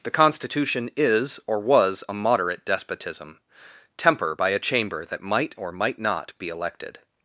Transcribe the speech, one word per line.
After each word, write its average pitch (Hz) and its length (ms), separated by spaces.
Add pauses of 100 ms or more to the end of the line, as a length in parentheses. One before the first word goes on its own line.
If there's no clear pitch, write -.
The 117 80
Constitution 139 840
is 131 480
or 107 140
was 104 480
a 98 60
moderate 104 500
despotism, 82 760 (580)
temper 98 360
by 92 180
a 101 100
Chamber 104 460
that - 160
might 107 360
or 92 140
might 101 280
not 101 400
be 85 120
elected. 85 500 (240)